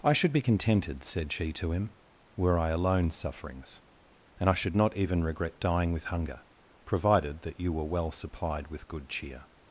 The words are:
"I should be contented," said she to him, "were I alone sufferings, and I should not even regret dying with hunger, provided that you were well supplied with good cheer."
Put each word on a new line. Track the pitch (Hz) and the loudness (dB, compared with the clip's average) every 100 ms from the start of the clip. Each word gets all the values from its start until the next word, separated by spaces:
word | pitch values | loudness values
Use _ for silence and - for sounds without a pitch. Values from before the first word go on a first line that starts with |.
"I | 151 | 4
should | 147 175 | 4 4
be | 143 | 2
contented," | 123 104 - 104 85 69 | 4 2 4 4 2 -6
said | - 87 76 | -4 -4 -4
she | - 80 | -4 -4
to | 78 85 | -2 -2
him, | 85 107 - _ _ _ | -2 -4 -8 _ _ _
"were | - 90 87 | 0 2 4
I | 80 | 2
alone | 82 92 92 85 | 2 2 4 2
sufferings, | - 76 - 73 65 - - _ _ _ _ _ - | 0 -4 -6 -12 -12 -14 -14 _ _ _ _ _ 0
and | 95 | 2
I | |
should | 92 98 | 2 0
not | 95 107 - | 2 2 2
even | 92 90 | 0 2
regret | 80 80 82 - | 0 -2 -6 -2
dying | 90 87 85 | 0 2 0
with | 82 | -2
hunger, | - 87 78 64 - _ _ _ | -4 -4 -4 -8 -16 _ _ _
provided | - 95 104 104 73 76 | -4 0 4 4 2 -8
that | - - | -10 -4
you | 90 | -2
were | 80 | -2
well | 78 87 82 | -2 -2 -2
supplied | - - - 85 76 71 | -4 -8 -6 -4 -4 -6
with | 76 - | -12 -10
good | 78 67 | -12 -8
cheer." | - 71 65 67 _ _ | -10 -8 -14 -18 _ _